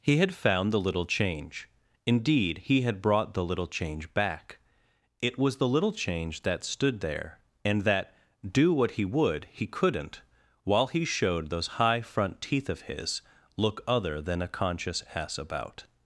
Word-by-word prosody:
He 145 0 +5
had 185 +2 +4
found 95 - +2
the 110 -2 +2
little 95 -2 -1
change 85 - -2 0.4
indeed, 115 - +3
he 135 -1 +5
had 120 -6 -2
brought 110 +1 +3
the 95 - 0
little 90 0 -3
change 80 -1 -6
back; 100 -6 -1 0.6
it 120 0 0
was 135 0 +2
the 135 - +2
little 155 - +3
change 85 - -4
that - - -1
stood 135 -7 0
there 75 -2 -5 0.2
and 105 0 +2
that, 100 -3 +2 0.3
do 140 - +5
what 125 -7 +3
he 105 - -1
would, 95 - +1
he - - -5
couldn't, - - -1 0.4
while 105 +6 +4
he 165 +5 -1
showed 85 - 0
those 85 0 -3
high 115 0 +4
front 105 -5 -2
teeth 140 -2 -1
of - - -6
his, - - -3 0.4
look 105 +1 0
other 120 -11 0
than 85 +3 -3
a 90 - -3
conscious 90 -1 -3
ass - - -4
about. - - -8
105 Hz, 170 wpm, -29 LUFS, 90-125 Hz, 0.6 s, He